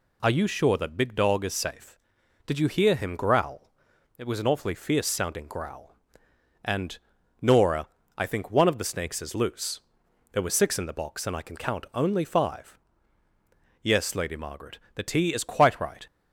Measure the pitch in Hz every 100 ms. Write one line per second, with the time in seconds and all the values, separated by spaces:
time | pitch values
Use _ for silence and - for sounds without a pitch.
0 | _ _ 117 131 202 - 143 95 80 82
1 | 127 107 101 101 95 - 76 73 - _
2 | _ _ _ _ - 143 151 - 208 143
3 | 95 87 98 120 143 131 _ _ _ _
4 | _ - 120 110 110 147 104 87 - 151
5 | - - 90 78 73 87 78 65 - _
6 | _ _ _ _ _ _ - 101 90 -
7 | _ _ _ _ 113 127 95 78 - _
8 | _ - 92 110 90 113 175 127 95 -
9 | 85 - - 107 117 - - - _ _
10 | _ _ _ 107 87 - - - 85 78
11 | 76 - - 85 - - - 101 - 117
12 | 165 202 160 175 110 69 - _ _ _
13 | _ _ _ _ _ _ _ _ 107 104
14 | - 95 80 76 76 71 73 - _ -
15 | - 156 175 127 - - 143 - 73 -
16 | - _ _